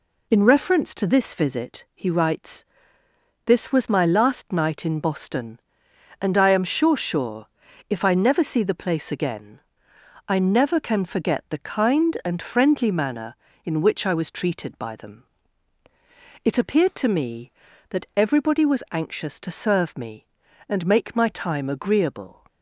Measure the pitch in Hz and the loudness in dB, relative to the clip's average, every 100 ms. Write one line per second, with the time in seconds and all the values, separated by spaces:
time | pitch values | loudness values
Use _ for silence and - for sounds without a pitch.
0 | _ _ _ 208 208 285 - 359 - - | _ _ _ 4 6 4 4 0 0 -4
1 | 185 262 - - 143 123 123 - - _ | 2 2 0 -2 -2 -2 -8 -12 -16 _
2 | 185 170 160 - - - - _ _ _ | -2 0 0 -2 -6 -8 -10 _ _ _
3 | _ _ _ _ - 233 - 262 - 196 | _ _ _ _ 2 2 4 0 2 2
4 | 170 185 247 254 - 175 156 160 160 156 | 4 4 2 0 -4 -2 -2 -2 -4 -2
5 | 160 147 - 135 113 110 _ _ _ _ | -4 -6 -6 -6 -8 -16 _ _ _ _
6 | _ - 196 190 190 190 185 - 320 302 | _ -6 -2 2 4 4 0 0 2 2
7 | - 156 120 107 - _ _ - _ 202 | -2 -2 -4 -8 -16 _ _ -20 _ 0
8 | 196 180 214 285 302 247 196 180 - 160 | 2 4 2 2 0 0 -2 -4 -4 -4
9 | - 147 139 107 104 107 _ _ _ _ | -4 -6 -4 -6 -14 -20 _ _ _ _
10 | - - - 190 185 214 277 330 - 214 | -20 -20 -4 0 2 2 2 0 0 -2
11 | 185 190 170 151 _ 151 - - 220 285 | -2 -4 -2 -4 _ -10 -6 0 2 2
12 | 330 311 180 175 - 247 285 294 233 175 | 0 0 -4 -6 -2 2 4 4 0 0
13 | 139 117 113 - _ _ - 156 175 - | -4 -6 -12 -14 _ _ -4 2 2 0
14 | 202 165 160 - 180 170 - - 117 113 | -2 -2 -4 -4 -4 -4 -10 -10 -12 -10
15 | 104 113 _ _ _ _ _ _ _ _ | -16 -20 _ _ _ _ _ _ _ _
16 | _ _ - - - - - 294 359 - | _ _ -20 -4 -2 0 2 2 2 2
17 | 247 185 123 117 120 _ _ _ _ 185 | 0 0 -2 -8 -14 _ _ _ _ -8
18 | - - 214 294 302 302 302 277 - 160 | -4 0 2 2 2 2 2 0 -2 -6
19 | 156 - 151 - - - 220 196 170 - | -6 -8 -8 -8 -8 -4 0 2 0 -6
20 | 117 107 _ _ _ _ - 196 170 214 | -12 -14 _ _ _ _ -6 -4 2 2
21 | - 233 226 - 185 147 135 139 190 208 | 2 0 0 -2 -4 -4 -4 -6 0 2
22 | 160 117 92 - _ _ | 0 -4 -16 -20 _ _